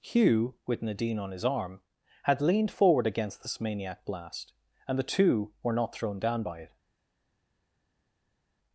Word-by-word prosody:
Hugh, 125 - +4
with 120 -2 -2
Nadine 110 0 -2
on 100 -1 -6
his 95 +4 -7
arm, 95 -8 -2 0.4
had 140 0 +3
leaned 205 +7 +3
forward 180 - +5
against 110 -1 -3
this - - -5
maniac 100 -4 -5
blast, 85 -4 -8 0.3
and 130 - -1
the 135 - +1
two 115 - +3
were 120 - 0
not 115 0 -1
thrown 105 -4 -4
down 115 +2 0
by 85 -6 -7
it. 80 - -16
115 Hz, 150 wpm, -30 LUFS, 100-130 Hz, 0.4 s, forward